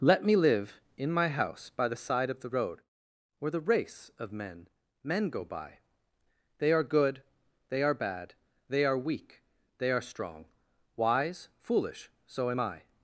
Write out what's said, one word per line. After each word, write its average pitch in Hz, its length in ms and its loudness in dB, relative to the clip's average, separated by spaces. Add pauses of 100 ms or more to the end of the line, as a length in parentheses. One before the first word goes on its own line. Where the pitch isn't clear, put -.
Let 165 200 6
me 214 120 6
live 123 460 4 (140)
in 143 160 -4
my 170 160 2
house 123 480 -4
by 123 100 2
the 117 100 -2
side 127 340 -2
of 131 100 -8
the 127 80 -10
road, 113 360 -2 (580)
Where 147 100 -4
the 160 180 -4
race - 520 -2
of 107 120 -8
men 92 360 -10 (360)
men 175 280 -2
go 98 120 -6
by 78 360 -10 (800)
They 151 120 2
are 160 120 4
good, 135 400 2 (460)
they 131 120 -2
are 143 140 2
bad, 92 400 -6 (340)
they 143 160 2
are 135 120 2
weak, 131 440 -6 (380)
they 127 100 0
are 123 120 2
strong, 80 440 -10 (500)
Wise, 131 520 0 (100)
foolish 135 540 -2 (160)
so 123 240 -2
am 123 100 0
I. 92 260 -4 (180)